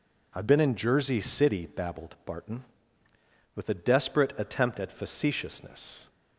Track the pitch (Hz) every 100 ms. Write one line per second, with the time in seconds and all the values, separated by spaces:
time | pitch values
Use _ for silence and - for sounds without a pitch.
0 | _ _ _ 92 107 143 151 104 113 139
1 | 135 120 - - 143 98 82 - 87 82
2 | 80 - - 85 - 117 127 _ _ _
3 | _ _ _ _ _ - - 98 - 131
4 | - 151 139 - 104 - 123 - 95 -
5 | 98 - 147 - 80 - - - - -
6 | - _ _